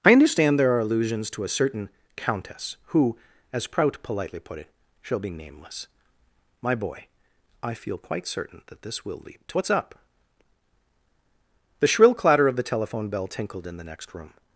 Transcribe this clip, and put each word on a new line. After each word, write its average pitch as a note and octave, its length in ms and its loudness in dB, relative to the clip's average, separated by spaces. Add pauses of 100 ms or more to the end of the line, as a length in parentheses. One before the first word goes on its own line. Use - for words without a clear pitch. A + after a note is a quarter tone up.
I G3 80 8
understand F3 480 6
there C3 140 4
are A#2+ 60 2
allusions A2 520 0
to G#2+ 120 -8
a F#2+ 60 -6
certain A2+ 400 -2 (260)
Countess - 600 -8 (100)
who, B2+ 300 2 (360)
as B2 140 -6
Prout - 360 -2
politely F#2+ 360 -6
put E2 200 -12
it, - 100 -16 (340)
shall A2+ 160 -4
be F#2+ 120 -6
nameless. D2+ 560 -14 (760)
My B2 140 -2
boy, G2+ 320 -8 (560)
I A#2 120 -6
feel G2 240 -8
quite - 280 -8
certain - 400 -10
that - 160 -20
this - 220 -12
will E2+ 200 -10
lead D2 140 -20 (100)
to - 100 -4
what's - 140 -2
up?" - 240 -2 (1800)
The D3 80 4
shrill A#3 260 8
clatter D3 340 4
of B2+ 80 2
the B2 80 -2
telephone A2 460 -4
bell G2 180 -4
tinkled G2 380 -8
in F2 120 -10
the E2+ 60 -14
next D#2+ 300 -16
room. D#2+ 200 -14 (220)